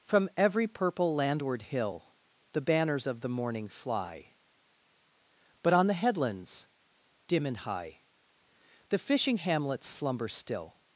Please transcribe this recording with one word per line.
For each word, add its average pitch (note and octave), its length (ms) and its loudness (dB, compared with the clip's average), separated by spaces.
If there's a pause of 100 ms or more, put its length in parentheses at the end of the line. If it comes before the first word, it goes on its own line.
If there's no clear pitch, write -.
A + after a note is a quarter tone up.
From G3 320 4
every G#3 320 4
purple F3 480 0
landward C#3 480 0
hill G#2 500 -4 (400)
The D#3 80 0
banners D#3 460 2
of A#2 140 -4
the B2+ 80 -4
morning A#2+ 400 -2
fly. F#2 640 -6 (1300)
But E3+ 100 6
on F3+ 140 6
the G3+ 60 2
headlands, D#3 760 -2 (600)
dim D#3+ 180 2
and B2+ 120 -4
high. F2+ 440 -8 (880)
The G3+ 80 2
fishing C4+ 400 0
hamlets D#3 500 -2
slumber B2+ 400 -4
still. - 540 -8 (140)